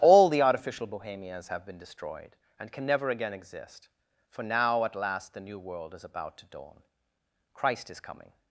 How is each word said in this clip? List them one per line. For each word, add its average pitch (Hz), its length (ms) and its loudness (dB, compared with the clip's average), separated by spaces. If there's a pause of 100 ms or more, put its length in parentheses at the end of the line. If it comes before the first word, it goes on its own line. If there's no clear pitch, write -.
All 180 280 10
the 151 120 2
artificial 127 460 0
Bohemias 98 600 -10
have 87 140 -8
been 92 140 -14
destroyed, 78 580 -14 (240)
and 110 120 -14
can 135 160 -8
never 139 240 0
again 113 220 -4
exist; - 540 -16 (440)
for - 100 -12
now 117 420 0
at 110 120 -4
last 98 400 -6
the 110 40 -10
new 98 200 -12
world 87 340 -10
is 85 100 -16
about 80 360 -12
to - 80 -20
dawn. 73 340 -18 (720)
Christ 120 380 -2
is - 80 -16
coming. - 320 -18 (180)